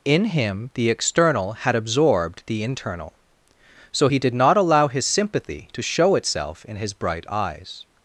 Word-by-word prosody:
In 155 +9 +3
him 125 - -3
the 115 -2 0
external 125 - +2
had 115 +2 -1
absorbed 115 - +1
the 110 -1 -5
internal. 90 -10 -8 0.7
So - - +3
he 140 - +3
did 130 -2 -1
not 125 +1 +5
allow 155 -7 +5
his 135 -3 -1
sympathy 205 +1 -2
to - - -8
show - - +3
itself - - -3
in 110 - -13
his 105 0 -6
bright 90 -6 -6
eyes. - - -7
125 Hz, 165 wpm, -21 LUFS, 105-150 Hz, 0.7 s, not